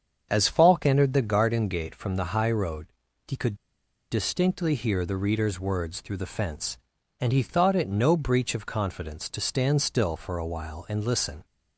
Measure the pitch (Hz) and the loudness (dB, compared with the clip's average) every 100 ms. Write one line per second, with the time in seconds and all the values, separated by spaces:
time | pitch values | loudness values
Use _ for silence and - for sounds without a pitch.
0 | _ _ _ 110 - - 170 175 143 139 | _ _ _ 0 2 6 6 6 4 4
1 | 139 135 110 104 113 117 104 87 80 - | 4 2 2 2 2 2 0 -2 -4 -6
2 | 101 92 87 107 113 113 90 78 80 _ | -4 -2 0 0 0 0 -2 -4 -10 _
3 | _ _ - - 120 104 _ _ _ _ | _ _ -10 -4 -4 -4 _ _ _ _
4 | _ 113 - - 185 185 165 143 117 95 | _ -4 -2 0 0 2 -2 0 0 0
5 | 87 95 101 107 107 90 95 95 82 87 | 0 0 0 2 0 -2 -2 -2 -2 -8
6 | - 95 92 - 95 76 - - _ _ | -8 -6 -6 -4 -4 -4 -8 -10 _ _
7 | _ _ 117 135 120 175 185 190 101 101 | _ _ 0 0 2 2 2 2 0 2
8 | 127 170 123 127 123 113 - 110 98 - | 2 2 2 0 0 -6 -4 -2 -2 -4
9 | 78 76 - - - - 131 147 - 127 | -10 -8 -10 -6 -4 0 2 2 0 0
10 | 92 80 - 87 82 82 80 80 - 107 | 0 -2 -4 -4 -4 -4 -8 -10 -4 -2
11 | 107 123 - 73 - _ _ | 0 -2 -4 -8 -16 _ _